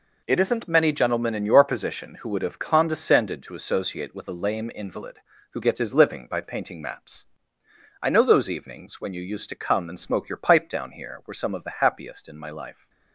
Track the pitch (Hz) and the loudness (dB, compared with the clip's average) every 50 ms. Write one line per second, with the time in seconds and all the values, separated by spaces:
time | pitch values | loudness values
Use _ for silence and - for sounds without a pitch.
0 | _ _ _ _ _ - 131 160 190 - 247 226 - - 165 165 160 156 143 - | _ _ _ _ _ 0 2 2 2 0 0 -4 -2 0 2 4 4 2 2 2
1 | 127 123 123 117 117 117 110 107 104 104 120 139 139 - 135 110 98 82 - - | 2 2 2 0 0 -2 -2 0 2 8 8 8 8 8 2 -2 -2 -4 -4 -6
2 | - - 76 - - 113 101 95 92 - - _ - - - 156 165 160 156 - | -10 -12 -16 -10 -6 -4 -2 -2 -2 -4 -4 _ -4 2 2 2 2 2 0 -2
3 | - - 151 127 113 101 85 71 - - 90 85 - - 107 95 95 - - 82 | 2 4 4 4 4 0 -6 -8 -8 -12 -8 -8 -4 0 0 0 0 -2 -6 -6
4 | 73 - - 95 - - 92 87 92 104 107 110 110 117 - - 101 95 - 107 | -8 -8 -8 -10 -8 -8 -6 -2 -2 -2 -2 -2 -6 -8 -8 -8 -10 -8 -8 -10
5 | - - - - _ _ _ - _ _ _ 123 110 120 110 - 120 104 120 147 | -12 -12 -14 -18 _ _ _ -20 _ _ _ 0 0 0 2 2 -2 2 6 6
6 | 151 - - 67 60 - 90 87 - - - 113 90 - 95 80 73 65 - - | 6 6 4 -12 -10 -6 -6 -6 -6 -6 -10 -8 -8 -8 -10 -8 -8 -10 -10 -10
7 | _ - - - - _ _ _ _ _ _ _ _ _ _ _ _ _ _ _ | _ -12 -12 -12 -12 _ _ _ _ _ _ _ _ _ _ _ _ _ _ _
8 | - 131 156 208 262 254 208 143 113 98 87 73 - 67 60 67 87 - - - | -4 2 2 4 6 6 6 4 4 0 -4 -6 -6 -12 -16 -14 -12 -14 -10 -8
9 | - 101 92 90 90 92 104 98 - - - _ - - - 98 87 85 90 - | -8 -6 -6 -6 -6 -6 -6 -6 -6 -8 -8 _ -2 0 0 0 0 -4 -6 -8
10 | - - 127 104 - - 92 - - - 170 160 - _ - 76 65 64 67 82 | -4 -2 -2 -2 -2 -4 -10 -4 4 4 4 4 4 _ -6 -6 -6 -8 -12 -14
11 | 65 62 65 - _ - 101 - - 110 98 87 - 87 - - 135 127 - - | -14 -12 -14 -14 _ -6 -4 -4 -2 -2 -4 -6 -8 -10 -4 2 2 2 2 0
12 | 71 60 - - - 80 76 76 76 76 76 78 67 60 - _ _ _ _ _ | -14 -14 -14 -14 -16 -14 -14 -12 -12 -12 -10 -10 -12 -12 -14 _ _ _ _ _
13 | _ _ | _ _